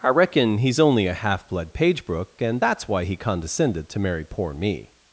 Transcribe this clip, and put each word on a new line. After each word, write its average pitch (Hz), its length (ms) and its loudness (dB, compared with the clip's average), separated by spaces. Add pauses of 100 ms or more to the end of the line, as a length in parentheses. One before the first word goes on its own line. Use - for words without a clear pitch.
I 127 60 2
reckon 131 480 4
he's 127 220 2
only 135 280 6
a 90 60 -2
half 98 340 -2
blood 82 260 -6
Pagebrook, 117 680 -2
and 117 200 -2
that's 226 280 -2
why 92 180 -2
he 90 120 -4
condescended 87 720 -2
to - 100 -8
marry 87 260 -2
poor 80 300 -6
me." 78 400 -6 (180)